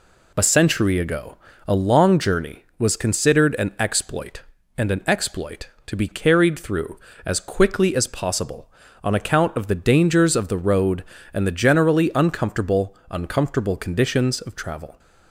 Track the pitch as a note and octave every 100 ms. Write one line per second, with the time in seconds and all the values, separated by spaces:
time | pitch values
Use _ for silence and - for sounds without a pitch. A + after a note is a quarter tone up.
0 | _ _ _ - - D3+ E3 - G2+ F#2
1 | E2+ D#2+ - - - _ - G2 F#2+ B2+
2 | F#3 F3+ G2+ F2 D2+ - _ _ A2 -
3 | A2+ - D3 D3+ D3+ C3+ G#2 - A2 -
4 | - D#2+ C2+ - - _ _ - G#2 F#2+
5 | - G3+ - - D#2 D#2+ - _ - G2
6 | G#2 - D#3 E3 F3 D3+ - F#2 - -
7 | - - - F#2 - - F#3+ - F#3 -
8 | - - F#2 - D2+ - - _ - _
9 | G2+ G#2 - D#3 E3 B2 G2+ F2+ F2 C#3
10 | E3+ E3+ E3 C3 G2 F#2 F#2+ G2 F#2+ F2+
11 | - - - G#2 G2 F2 A#2+ D#3 D#3+ D#3
12 | E3 C3 E3 - A2 - F#2+ G2 G2 _
13 | - F2+ E2+ - D3 C3+ G2+ F#2 - F2+
14 | C3 C3 B2+ - - - - D#2 D2+ -
15 | _ _ _